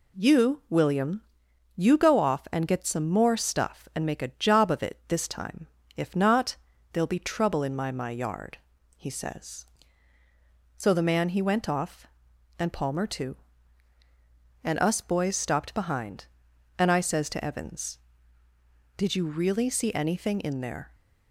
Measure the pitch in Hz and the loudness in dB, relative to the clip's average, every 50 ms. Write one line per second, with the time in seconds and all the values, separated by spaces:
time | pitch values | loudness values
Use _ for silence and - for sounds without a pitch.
0 | _ _ _ 190 185 262 302 262 226 247 285 - _ _ 160 165 156 143 143 139 | _ _ _ 2 6 6 8 8 6 4 2 -2 _ _ 4 4 4 4 4 0
1 | 135 147 185 214 _ _ _ _ _ _ _ _ _ _ _ - 175 226 294 302 | 0 -2 -4 -6 _ _ _ _ _ _ _ _ _ _ _ 2 4 4 6 8
2 | - 320 294 220 151 135 131 151 - - - 170 165 - 185 180 - - - 165 | 8 6 6 6 4 2 0 -2 -6 -6 -4 -4 0 0 0 -2 -2 -4 -4 -2
3 | 151 160 175 214 226 233 233 220 - - - 151 123 - - - - - _ 160 | -2 2 2 4 4 4 2 0 -2 -2 -2 -2 -2 -2 -6 -16 -20 -10 _ -4
4 | 160 156 151 - 135 127 - _ - 214 214 220 220 180 151 - - - - _ | -2 -2 -2 -4 -6 -8 -6 _ 2 4 6 6 4 4 0 -2 -2 -6 -8 _
5 | _ - 170 170 - - - - - - - - 160 - _ _ _ _ - - | _ -4 -2 -2 -2 -6 -8 -10 -10 -10 -10 -12 -18 -20 _ _ _ _ -8 -8
6 | 147 - - 180 190 214 233 254 247 - - _ _ _ _ _ _ _ - 170 | -8 -4 0 2 4 4 4 4 0 -2 -8 _ _ _ _ _ _ _ -2 -2
7 | 165 156 185 175 - - - - 220 208 175 151 143 135 135 135 135 135 131 127 | 0 0 -2 -6 -6 -8 -2 -2 0 0 0 0 -2 -2 -2 -4 -4 -4 -4 -6
8 | 123 120 120 120 123 113 92 - - - - - _ _ _ _ _ _ _ _ | -6 -6 -6 -6 -4 -6 -6 -8 -10 -14 -16 -20 _ _ _ _ _ _ _ _
9 | - 143 - - - - - - - - - - - _ _ _ - _ _ _ | -10 -10 -8 -8 -8 -8 -10 -10 -16 -16 -18 -18 -18 _ _ _ -20 _ _ _
10 | _ _ _ _ _ _ _ _ _ _ _ _ _ _ _ _ - 208 185 170 | _ _ _ _ _ _ _ _ _ _ _ _ _ _ _ _ 0 2 2 4
11 | 170 170 165 170 170 175 175 202 190 196 196 226 - - 147 135 156 - - - | 2 2 2 2 0 0 -2 0 0 0 0 0 -2 -2 -4 -4 -4 -6 -10 -20
12 | - _ _ _ _ _ _ _ _ _ _ - 175 170 - - 151 135 139 165 | -20 _ _ _ _ _ _ _ _ _ _ -4 -4 -4 -2 -4 -4 -2 -2 -2
13 | 208 214 - - 139 131 135 - _ _ _ _ _ _ _ _ _ _ _ _ | -4 -4 -4 -8 -8 -8 -8 -14 _ _ _ _ _ _ _ _ _ _ _ _
14 | _ _ _ _ _ _ _ _ _ _ _ _ - - 156 - 165 208 226 - | _ _ _ _ _ _ _ _ _ _ _ _ -4 -2 0 2 2 0 0 -2
15 | - - 175 175 180 190 196 - - - 156 147 - - - 220 185 170 147 127 | -4 -2 -2 0 0 -2 -2 -4 -2 -2 -2 -2 -2 -4 -8 -6 -4 -4 -4 -4
16 | 113 101 92 - - _ _ _ _ _ _ _ _ _ _ - 180 175 175 180 | -6 -8 -12 -16 -18 _ _ _ _ _ _ _ _ _ _ 0 2 4 4 2
17 | 180 - - 156 151 - - - - 147 139 - - - 175 - - - - _ | 0 0 -2 -2 -2 -2 -6 -6 -6 -6 -8 -8 -12 -10 -12 -10 -10 -12 -12 _
18 | _ _ _ _ _ _ _ _ _ _ _ _ _ _ _ _ _ _ _ - | _ _ _ _ _ _ _ _ _ _ _ _ _ _ _ _ _ _ _ -4
19 | 196 190 - 190 175 156 151 160 175 185 196 220 240 254 - - - 220 - - | -2 -2 0 -2 -2 -2 -2 0 0 0 2 0 0 0 -2 -2 -2 -2 -2 0
20 | 151 160 175 185 - 214 208 202 - 151 139 131 127 120 - - - - - _ | 0 0 -2 -2 -2 -4 -4 -2 -2 -4 -4 -4 -6 -6 -8 -10 -12 -14 -20 _
21 | _ _ _ _ _ _ | _ _ _ _ _ _